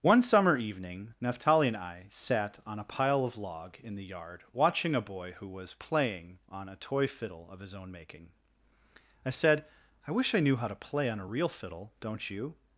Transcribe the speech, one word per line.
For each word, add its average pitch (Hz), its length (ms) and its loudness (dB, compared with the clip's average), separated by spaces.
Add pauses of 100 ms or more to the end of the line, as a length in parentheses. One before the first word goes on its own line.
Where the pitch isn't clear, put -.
One 226 200 8
summer 190 340 6
evening 98 640 -6
Naphtali 143 460 4
and 110 100 0
I 90 320 -12
sat 104 560 -2
on 107 140 -8
a 104 40 -10
pile 135 400 2
of 120 140 -4
log 87 460 -10
in 110 120 -10
the 98 80 -10
yard, 87 380 -12 (100)
watching 160 440 4
a 123 40 4
boy 95 380 -8
who 101 100 -12
was 92 280 -12
"playing" 92 640 -2 (120)
on 98 160 -10
a 95 80 -14
toy 139 300 0
fiddle 87 460 -10
of 90 80 -18
his 98 160 -14
own 95 160 -12
making. 85 380 -18 (960)
I 131 60 -2
said: 151 340 4 (440)
"I 147 40 -6
wish 233 220 0
I 214 60 4
knew 139 160 4
how 117 140 -4
to 107 40 -6
play 143 340 -4
on 110 120 -2
a 98 60 -8
real 131 240 -2
fiddle, 90 500 -10
don't 110 320 -6
you?" 120 240 -8 (220)